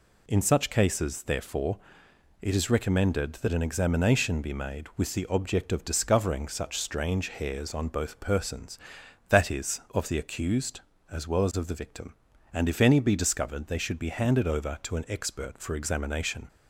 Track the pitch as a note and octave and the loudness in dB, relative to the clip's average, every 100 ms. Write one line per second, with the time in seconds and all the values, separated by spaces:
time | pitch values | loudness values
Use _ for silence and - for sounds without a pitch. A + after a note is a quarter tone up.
0 | _ _ - G2+ - D3 - - F#2+ - | _ _ 2 2 4 2 4 4 4 4
1 | D2 C#2 - C#2 - D2 D2 G2+ - - | -2 -4 -2 -4 -2 -4 -2 -4 -8 -20
2 | - _ _ _ - G2 - A#2 - F#2 | -20 _ _ _ 0 0 2 2 4 4
3 | F#2+ D#2 D2 - A#2 E2+ E2 F2 F2+ E2 | 4 2 -2 -2 -2 0 0 0 2 4
4 | F#2+ C3 - E2 D2 C#2 C2+ C#2+ D2+ - | 4 4 2 -2 -2 -6 -6 -8 -10 -4
5 | E2+ - F2+ F#2+ F#2+ F#2+ - E2+ - - | -2 -2 0 -2 2 -2 0 -4 -2 -4
6 | - A2 G#2 C#2 D2 - - - - D2 | 2 2 2 -2 -4 -6 -6 -6 -4 -2
7 | E2 F#2 F2+ - D2 C2+ D2+ D#2 D#2+ D2 | 0 0 -2 -6 -6 -4 -6 -4 -4 -4
8 | D2+ - - G2 - C2 - - - - | -6 -8 0 0 0 -10 -12 -18 -18 -20
9 | - - _ G2+ - C#2 C#2 - - G2 | -20 -20 _ 4 4 -4 -4 -8 -4 -4
10 | - D#2+ - - E2+ A#2+ - - _ _ | 0 -4 -4 -4 0 0 -2 -12 _ _
11 | _ D#2+ D#2 E2+ G2 F#2 E2+ E2 - - | _ -10 -2 2 2 0 -4 -6 -8 -12
12 | F#2 - _ _ _ E2+ E2+ E2+ A#2 C#3+ | -16 -16 _ _ _ 0 0 6 6 8
13 | A#2+ G2 F2 - - D2 D2+ E2+ - E2+ | 4 2 2 0 -2 -4 -4 -4 -2 -4
14 | E2 - A#2 B2+ F2+ D#2 D2 C#2+ - E2 | -4 0 2 4 4 0 -2 -8 -4 -4
15 | - G2+ - - C2+ - - D#2 D2+ D2+ | -4 -6 -6 -8 -10 -10 -6 -6 -2 -2
16 | C#2+ D2+ - - D#2 _ | -2 -2 -4 -6 -14 _